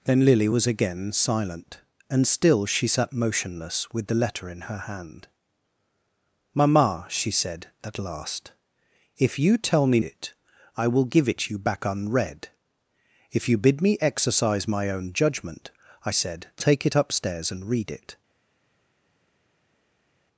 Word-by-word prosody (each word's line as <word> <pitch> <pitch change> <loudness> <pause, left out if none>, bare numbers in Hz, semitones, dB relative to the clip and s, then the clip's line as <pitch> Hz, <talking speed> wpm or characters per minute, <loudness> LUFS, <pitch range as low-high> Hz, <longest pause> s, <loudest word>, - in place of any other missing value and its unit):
Then 130 0 +4
Lily 110 -6 +6
was 115 +1 +2
again 105 -5 -2
silent, 105 -7 -2 0.3
and 130 0 +3
still 150 - +4
she 110 +4 +1
sat 120 +1 +1
motionless, 95 -9 -3
with 115 -3 -5
the 115 - -1
letter 115 -6 -2
in 85 0 -14
her 105 +3 -9
hand. 90 -5 -12 1.3
"Mamma," 145 - +4
she - - -1
said, - - -1 0.2
at - - -10
last, - - -8 0.6
"if 130 0 +1
you 185 +12 +4
tell 155 - +2
me 120 -2 +5
it, - - -11 0.4
I 115 +1 0
will 130 +2 +3
give 155 +5 +3
it - - -1
you 105 - -5
back 100 0 -3
unread. 100 - -3 0.8
If - - -2
you 115 - +4
bid 135 - +3
me 205 +2 +3
exercise 110 -8 +1
my 100 -2 -2
own 90 -1 -7
judgment, 95 - -2 0.3
I - - -2
said 85 -1 -1
take 145 0 +2
it 150 - +1
upstairs 90 - 0
and 95 +3 -10
read 120 -5 -2
it." - - -14
110 Hz, 145 wpm, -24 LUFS, 95-130 Hz, 1.3 s, Lily